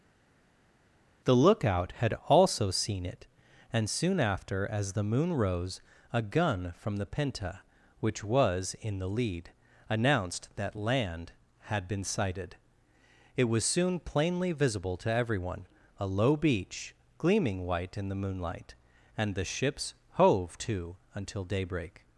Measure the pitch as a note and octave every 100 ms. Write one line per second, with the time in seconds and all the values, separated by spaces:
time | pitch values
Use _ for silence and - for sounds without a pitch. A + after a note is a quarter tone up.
0 | _ _ _ _ _ _ _ _ _ _
1 | _ _ - B2 D#3+ A3 B2 F2+ F#2 -
2 | A2+ A2+ - D3+ F#3 - G2 - - G2
3 | F2+ - - _ _ - - A2+ G#2+ -
4 | E3 F#3+ A2 F#2+ - F#2+ G2 G#2+ G2 G2+
5 | G#2 A#2+ F3 D#3 G2 F2+ F2+ - - -
6 | _ A#2+ G#2+ D3+ E3+ F#2+ F2+ - A2+ G2+
7 | G2+ - C#3+ - F2+ F#2 _ _ _ _
8 | A2+ - G2+ B2+ A#2 F#2 F#2 - A2 G2
9 | F#2 G#2+ A#2+ E2+ - _ _ - - A2
10 | A#2+ C#3 F2+ - - - G2+ A2 G#2 C3
11 | G2 E2 - - _ _ - G#2+ F#2 G2
12 | F#2 - G2 F2+ E2+ - _ _ _ _
13 | _ _ _ - A#2+ A2+ - F3 F3+ F3+
14 | - D3 E3 F3+ F#3 D3 C#3+ G#2+ F#2 F2+
15 | A2+ A#2 A#2 G2+ F2+ E2+ F#2 _ _ -
16 | G2 F#2+ A#2 D3+ D#3 A2 F2 - - _
17 | _ _ D#3+ G#3+ C#3 F#2+ F2+ F2 F2+ -
18 | G2 G2 G2 F#2 F2 F2+ - - _ _
19 | _ - G#2+ F#2+ F#2 - C3 - - -
20 | _ - F#3 A2 F2 - - G2+ E2+ F#2
21 | _ G#2+ G2 G#2 F#2 G2 F2+ F2+ F2+ -
22 | _